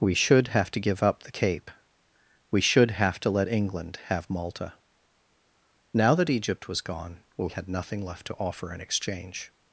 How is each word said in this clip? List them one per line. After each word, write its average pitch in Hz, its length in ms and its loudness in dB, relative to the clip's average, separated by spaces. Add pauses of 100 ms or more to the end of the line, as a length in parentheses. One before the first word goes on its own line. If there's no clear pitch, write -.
We 95 140 2
should 131 320 6
have 104 240 2
to - 80 -4
give 98 240 0
up 104 200 2
the - 80 -18
Cape. 87 400 -2 (840)
We 101 80 4
should 120 300 6
have 98 280 0
to - 100 0
let 98 200 2
England 98 560 -4
have 87 240 -4
Malta. 87 460 -6 (1200)
Now 113 220 6
that 170 140 0
Egypt 107 400 -2
was 90 100 -4
gone 85 460 -10 (120)
we 92 120 -2
had 92 180 -8
nothing 95 380 -6
left 87 220 -12
to - 80 -8
offer 87 380 -6
in 87 60 -10
exchange. 92 720 -8 (220)